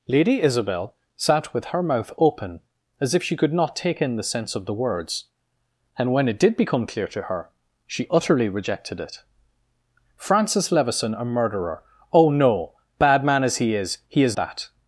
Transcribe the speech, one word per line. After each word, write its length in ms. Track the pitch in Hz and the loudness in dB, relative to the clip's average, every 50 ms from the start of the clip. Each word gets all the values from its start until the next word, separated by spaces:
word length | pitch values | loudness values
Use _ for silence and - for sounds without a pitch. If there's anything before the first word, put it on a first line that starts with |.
| _ | _
Lady 340 | - 123 143 165 220 269 262 | 2 2 4 4 4 2 4
Isabel 540 | 165 143 120 120 104 101 95 87 95 - _ _ _ _ _ | 2 2 2 2 -2 -2 -4 -4 -6 -8 _ _ _ _ _
sat 380 | - - - 151 156 - - - | -4 0 2 2 2 0 -4 -6
with 120 | 120 - | -6 -6
her 180 | - - 180 180 | -4 -4 -2 0
mouth 280 | 165 135 117 - - - | 0 0 -2 -2 -6 0
open, 440 | - 165 151 - - 107 92 87 82 _ _ _ _ _ _ _ _ | 2 2 2 2 0 -12 -12 -12 -16 _ _ _ _ _ _ _ _
as 140 | 143 127 - | -4 0 0
if 100 | 175 - | -2 0
she 140 | - 165 | -2 0
could 160 | - - 151 156 | 0 0 2 2
not 220 | 175 - - - | 0 0 -2 -4
take 260 | - - 180 165 - | -4 -4 -4 -2 0
in 140 | 156 131 120 | -2 -2 -2
the 80 | 110 101 | -4 -4
sense 320 | - - 120 110 - - | -4 -4 -6 -6 -6 -8
of 100 | 110 95 | -8 -6
the 80 | 117 107 | -6 -4
words; 520 | 104 127 123 101 90 82 - - - - _ _ _ _ _ _ _ _ _ _ _ _ _ _ | -4 -2 -2 -2 -4 -4 -6 -8 -10 -10 _ _ _ _ _ _ _ _ _ _ _ _ _ _
and 140 | - 123 127 | -4 -2 0
when 160 | 127 139 139 | 2 2 2
it 120 | 123 107 - | 0 2 4
did 180 | - 226 226 | 2 2 4
become 300 | - 220 - - 127 110 | 2 0 0 0 -2 -2
clear 200 | - - 110 98 - | -4 -4 -6 -6 -4
to 160 | - 104 - | -6 -8 -6
her, 260 | - 92 87 82 _ _ _ _ _ _ _ _ | -6 -6 -6 -6 _ _ _ _ _ _ _ _
she 220 | _ - - 123 - | _ -8 -8 -4 0
utterly 380 | - 165 - - 170 127 117 104 | 0 0 2 2 2 2 2 0
rejected 500 | 92 101 92 - 101 - - - 104 85 | -2 -4 -4 -4 -6 -6 -8 -12 -10 -10
it. 220 | 82 - - - _ _ _ _ _ _ _ _ _ _ _ _ _ _ _ _ _ _ _ | -10 -12 -12 -20 _ _ _ _ _ _ _ _ _ _ _ _ _ _ _ _ _ _ _
"Francis 560 | _ - - 190 214 214 202 - 208 175 - | _ -2 0 2 2 2 0 0 -2 0 2
Levison 420 | 180 156 131 120 110 - - 110 110 | 2 2 2 0 -2 -4 -4 -4 -4
a 120 | 104 120 | -4 -4
murderer! 580 | 120 120 123 117 110 104 98 87 85 78 - _ _ _ _ _ _ - | -2 0 0 0 0 -2 -4 -4 -4 -6 -8 _ _ _ _ _ _ 4
Oh, 160 | 170 165 151 | 6 6 6
no! 460 | 143 143 139 127 107 90 80 - _ _ _ _ _ _ | 4 4 4 4 2 2 -4 -8 _ _ _ _ _ _
bad 280 | 151 143 139 135 135 | 4 4 4 4 4
man 180 | 143 139 135 131 | 2 2 2 0
as 140 | 123 - - | 0 0 0
he 180 | 123 113 110 | 0 0 0
is, 220 | 104 95 87 - - _ _ | -2 -2 -4 -8 -12 _ _
he 140 | - 143 | 2 2
is 160 | 135 123 101 | 2 2 2
that." 360 | 101 87 - - - - - _ _ _ | -2 -4 -4 -6 -14 -14 -14 _ _ _